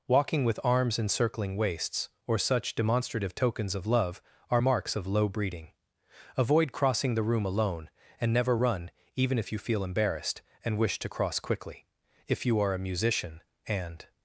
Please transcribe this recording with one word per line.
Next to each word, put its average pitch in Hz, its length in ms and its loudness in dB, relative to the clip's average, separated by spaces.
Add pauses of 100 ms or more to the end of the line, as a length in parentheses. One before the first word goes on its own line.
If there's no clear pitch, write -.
Walking 139 380 4
with 113 180 2
arms 123 360 2
encircling 107 580 0
waists, 98 520 -2 (180)
or 113 100 2
such - 380 0
demonstrative 113 600 0
tokens 107 400 0
of 92 120 -4
love, 104 340 0 (280)
are 120 120 4
marks 120 380 0
of 92 100 -4
low 104 220 2
breeding. 92 440 -6 (640)
Avoid 143 360 2
crossing 131 420 0
the 110 80 2
room 110 220 2
alone, 92 460 -2 (300)
and 117 120 2
never 120 240 2
run, 110 360 0 (240)
even 131 240 2
if - 120 -4
you 107 80 -2
feel 107 240 0
embarrassed, 92 580 -2 (240)
and 110 140 0
wish 107 220 0
to 110 80 -4
cross 92 300 -2
quickly. - 480 -6 (400)
If - 180 -2
you 113 140 4
are 98 140 2
a 92 60 -2
musician, 92 640 -2 (240)
and 87 400 -4 (200)